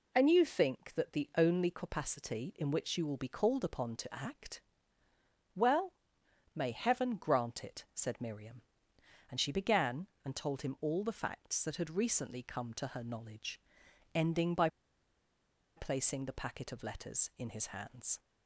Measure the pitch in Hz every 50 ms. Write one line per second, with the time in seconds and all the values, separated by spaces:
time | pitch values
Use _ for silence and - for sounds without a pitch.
0 | _ _ _ 254 269 294 339 359 330 - - - 160 131 131 - _ - - -
1 | 135 - - 151 143 - - - 165 170 175 180 180 170 - - - - - 175
2 | - - - - - - - 110 123 190 - - 156 143 139 - - - - 180
3 | 165 147 143 123 135 127 - - - 220 262 269 190 - - - 127 117 113 -
4 | - - - 117 139 226 302 _ - - - - _ _ _ _ _ _ _ _
5 | _ _ _ _ _ _ _ _ _ _ _ 180 220 247 277 330 392 370 _ _
6 | _ _ _ _ _ _ _ _ _ _ _ 165 139 123 117 - - 233 254 -
7 | 254 254 233 175 - - 143 127 120 120 - - - - _ - - _ _ -
8 | - 127 117 - 120 113 107 104 104 113 123 123 _ _ _ _ _ _ _ _
9 | _ - - - - _ 135 127 - - - 196 190 - 220 185 147 123 123 147
10 | 190 _ _ _ _ 135 131 - - 151 139 135 - 135 131 _ - 151 160 185
11 | 208 226 208 - - - - _ _ - - - - 156 151 - 170 156 156 185
12 | 233 233 - - 139 - - 127 123 - - 127 120 117 113 - 139 123 - 127
13 | 117 117 117 110 113 113 107 107 - - - - _ _ _ - - - - _
14 | _ _ _ 165 160 165 165 165 170 175 175 175 170 160 _ _ _ _ _ _
15 | _ _ _ _ _ _ _ _ _ _ _ _ _ _ _ - - - 139 135
16 | - - - 135 135 127 - - - 123 - - 120 - 123 113 - 107 101 -
17 | - - - - - - _ - - 117 - 107 - - - 98 - - - 123
18 | 117 - - - _ _ _ _ _